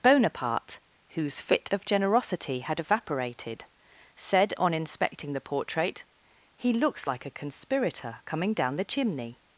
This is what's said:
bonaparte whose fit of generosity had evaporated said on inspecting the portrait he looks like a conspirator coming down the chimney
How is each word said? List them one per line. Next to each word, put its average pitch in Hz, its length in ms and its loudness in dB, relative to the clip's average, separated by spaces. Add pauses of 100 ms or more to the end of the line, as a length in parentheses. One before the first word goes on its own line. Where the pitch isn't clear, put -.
bonaparte 202 760 4 (300)
whose 147 320 -2
fit - 300 2
of 196 140 -2
generosity 196 760 2
had 156 180 -4
evaporated 131 840 -2 (500)
said 196 420 4
on 175 160 2
inspecting 160 600 -2
the 135 80 -4
portrait - 640 -4 (520)
he 247 160 0
looks 240 340 0
like 127 200 -4
a - 120 -10
conspirator 147 880 -4
coming 180 280 -2
down 139 240 0
the 196 80 -2
chimney 139 560 -4 (160)